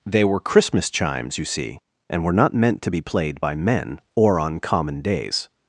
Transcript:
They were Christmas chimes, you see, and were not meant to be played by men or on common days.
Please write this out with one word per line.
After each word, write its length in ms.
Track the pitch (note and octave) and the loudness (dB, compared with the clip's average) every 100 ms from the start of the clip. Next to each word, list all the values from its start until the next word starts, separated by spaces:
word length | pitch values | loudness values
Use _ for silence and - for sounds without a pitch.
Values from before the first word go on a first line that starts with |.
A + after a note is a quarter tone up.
They 180 | - G#2+ | 0 2
were 160 | G2+ G2 | 2 2
Christmas 500 | - G#3+ - F#2+ - | 4 4 4 0 0
chimes, 480 | - E2 C2 A#1+ - | -2 -2 -2 -6 -8
you 80 | |
see, 320 | D#2 - A#1+ C2 _ _ _ | -6 -6 -8 -10 _ _ _
and 140 | F2 | -2
were 100 | E2 | 2
not 200 | F#2 C#3+ | 4 4
meant 280 | A#2+ A#2 - | 4 0 0
to 100 | G2+ | -4
be 120 | F2 | -4
played 420 | - G2+ D2+ C#2 | -2 -2 -2 -4
by 160 | D2 | -4
men 460 | D2+ F#2 A#2 A#1 C#2+ _ | -2 0 0 -2 -12 _
or 240 | - G#2+ F2 | 2 4 4
on 200 | D#2 D#2+ | 0 -4
common 420 | - F#2+ D2+ C#2+ | -2 0 0 -4
days. 480 | F2 F2+ G1+ - - _ | -2 -4 -4 -8 -8 _